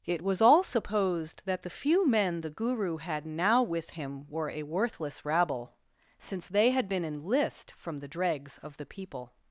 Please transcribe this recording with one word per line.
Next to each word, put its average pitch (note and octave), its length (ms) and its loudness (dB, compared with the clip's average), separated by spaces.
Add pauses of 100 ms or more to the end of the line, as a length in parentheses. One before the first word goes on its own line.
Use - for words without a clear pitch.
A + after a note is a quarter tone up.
It F3 160 -2
was F#3 200 0
all C#4 220 8
supposed F#3+ 800 0
that F#3 160 -2
the F3+ 80 -8
few E4 380 2
men G3 340 2
the D#3+ 80 -4
Guru G#3 480 -2
had D3+ 280 -6
now F3 360 2
with E3+ 300 -2
him C#3 360 -6
were D3 220 -2
a D3+ 140 -6
worthless D#3+ 600 -2
rabble, D3 540 0 (400)
since - 300 -8
they G#3+ 240 4
had B3+ 180 0
been F#3 160 0
enlist D#3+ 680 -2
from D3+ 260 -6
the C#3+ 80 -8
dregs D3+ 520 -2
of D3+ 180 -12
the C#3+ 80 -8
people. C3 480 -10 (160)